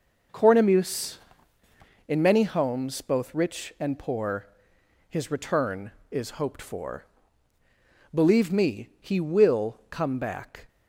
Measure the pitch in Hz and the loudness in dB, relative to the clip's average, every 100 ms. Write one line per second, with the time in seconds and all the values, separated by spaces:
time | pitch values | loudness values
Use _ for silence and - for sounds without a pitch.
0 | _ _ _ - 220 233 214 185 180 - | _ _ _ 4 6 6 6 4 2 -8
1 | - - _ _ _ _ _ _ - _ | -10 -14 _ _ _ _ _ _ -20 _
2 | - 151 170 214 208 175 135 127 131 - | -4 2 4 4 2 0 -2 -2 -6 -10
3 | - 135 123 151 170 - - _ 147 139 | -2 -2 -2 -4 -4 -4 -16 _ -6 -6
4 | - 117 107 101 - _ _ _ _ _ | -6 -4 -4 -6 -10 _ _ _ _ _
5 | _ 165 131 143 - 160 120 95 104 - | _ -8 -6 -8 -2 -2 -2 -6 -12 -18
6 | _ 139 117 - 143 - - 95 73 65 | _ -8 -8 -6 -8 -8 -14 -10 -10 -12
7 | _ _ _ _ _ _ _ _ _ _ | _ _ _ _ _ _ _ _ _ _
8 | _ 156 160 226 185 202 175 104 113 _ | _ 2 4 4 2 0 0 -2 -16 _
9 | - 190 156 180 202 117 107 - _ - | -4 -4 0 4 4 4 -2 -8 _ -8
10 | 151 131 120 95 - - - _ | -6 -4 -6 -8 -14 -20 -20 _